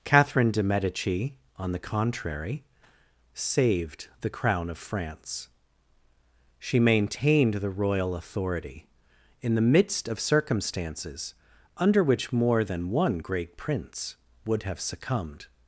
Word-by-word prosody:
Catherine 145 -5 +6
de' 105 0 +1
Medici, 100 +5 -1 0.2
on 95 -1 -4
the 90 - -4
contrary, 110 - -3 0.7
saved 90 - 0
the - - -3
crown 85 -1 0
of 85 -2 -8
France; 85 -7 -7 1.1
she 125 - +1
maintained 115 +3 +4
the 100 0 -2
royal 95 -2 -1
authority 90 0 -6 0.5
in 120 -2 0
the 110 - +3
midst 185 - +4
of 115 -2 -4
circumstances 100 - -1 0.4
under 200 +2 +5
which 130 - +1
more 120 -2 +4
than 90 -4 -5
one 85 - +1
great 85 +1 -5
prince - - -5 0.3
would 110 -1 0
have 95 -4 -6
succumbed. 75 -2 -5
105 Hz, 120 wpm, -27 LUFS, 90-120 Hz, 1.1 s, Catherine